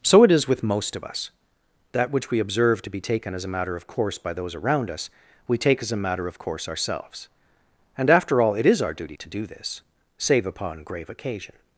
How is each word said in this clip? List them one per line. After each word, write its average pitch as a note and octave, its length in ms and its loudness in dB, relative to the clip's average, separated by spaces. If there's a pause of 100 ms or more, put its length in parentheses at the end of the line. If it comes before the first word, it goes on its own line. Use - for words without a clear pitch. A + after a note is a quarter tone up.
So G#3 200 10
it G#3 80 8
is D#3 160 4
with B2+ 160 0
most G#2 320 -2
of - 100 -10
us: - 280 -10 (640)
that B2 180 0
which C3+ 200 -2
we A#2+ 80 2
observe G#2+ 440 2
to G#2+ 60 -10
be G2 120 -8
taken A2+ 340 -4
as F#2 100 -6
a F#2+ 40 -6
matter F2+ 260 -4
of F2 120 -12
course G#2 300 -2
by E2+ 160 -6
those F2 220 -6
around A#2 340 0
us, D#2+ 200 -8 (380)
we A#2+ 100 2
take C3+ 240 2
as A2 100 -6
a A2+ 60 -2
matter F#2 300 -2
of F2 120 -10
course - 300 -8
ourselves. - 600 -8 (680)
And C3 120 0
after D#3 320 4
all, A2 140 4
it A2+ 100 -2
is F#3+ 160 4
our E2+ 120 -2
duty D2+ 240 -10
to - 120 -16
do G#2 160 -6
this, - 360 -12 (360)
save A#2+ 300 2
upon E2+ 360 -8
grave E2+ 260 -10
occasion. - 460 -10 (220)